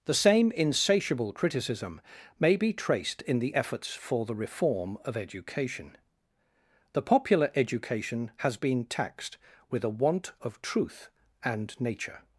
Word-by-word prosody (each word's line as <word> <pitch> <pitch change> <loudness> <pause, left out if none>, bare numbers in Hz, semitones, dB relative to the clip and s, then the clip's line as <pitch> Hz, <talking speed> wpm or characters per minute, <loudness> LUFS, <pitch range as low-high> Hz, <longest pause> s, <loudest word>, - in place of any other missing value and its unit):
The - - +1
same 225 +2 +7
insatiable 155 - +3
criticism 120 - -2 0.4
may 165 +4 +7
be 220 +2 +1
traced 200 - -1
in 135 -4 0
the 125 +3 -2
efforts - - -2
for 115 -2 -2
the 115 - -5
reform 100 -2 -1
of 130 -4 -5
Education. 110 +7 -6 1.0
The - - 0
popular 210 - +5
education 120 -2 -1
has 130 -6 -1
been 125 +1 0
taxed 115 - -5 0.3
with - - -1
a - - +1
want 145 - 0
of - - -8
truth - - -3 0.3
and 110 -2 -4
nature. 120 -4 -5
125 Hz, 135 wpm, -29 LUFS, 110-160 Hz, 1.0 s, same